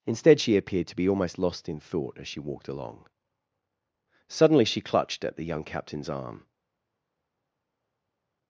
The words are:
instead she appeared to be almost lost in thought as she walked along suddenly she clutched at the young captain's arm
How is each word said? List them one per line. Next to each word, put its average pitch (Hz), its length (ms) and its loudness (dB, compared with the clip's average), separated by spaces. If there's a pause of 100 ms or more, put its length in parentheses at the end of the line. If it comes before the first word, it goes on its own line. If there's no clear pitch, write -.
instead 143 340 6
she 107 180 2
appeared 90 300 -2
to - 100 -12
be 90 120 0
almost 95 300 0
lost 90 300 -4
in 80 100 -8
thought 71 400 -6
as - 100 -14
she - 120 -10
walked 69 280 -10
along 60 360 -12 (1200)
suddenly 156 360 6
she - 160 -2
clutched - 440 -2
at - 120 -6
the 80 80 -8
young 78 200 -4
captain's 76 460 -8
arm 64 360 -10 (2000)